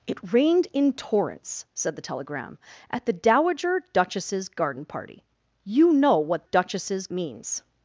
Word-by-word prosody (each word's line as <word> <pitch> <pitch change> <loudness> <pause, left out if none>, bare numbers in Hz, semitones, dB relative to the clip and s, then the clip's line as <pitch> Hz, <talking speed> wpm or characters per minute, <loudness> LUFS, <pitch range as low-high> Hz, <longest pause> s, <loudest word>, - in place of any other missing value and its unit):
"It 195 0 -8
rained 325 +8 +5
in 275 0 +3
torrents," 210 -4 -3
said - - -3
the - - -13
telegram, - - -9 0.3
"at 245 - -6
the 230 - +1
dowager 340 - +2
duchess's 190 0 -1
garden 145 -5 -4
party. - - -12 0.4
You 310 +12 +5
know 285 0 +6
what 165 +2 -3
duchess's 190 0 -1
means." 170 -10 -6
200 Hz, 140 wpm, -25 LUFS, 180-280 Hz, 0.4 s, know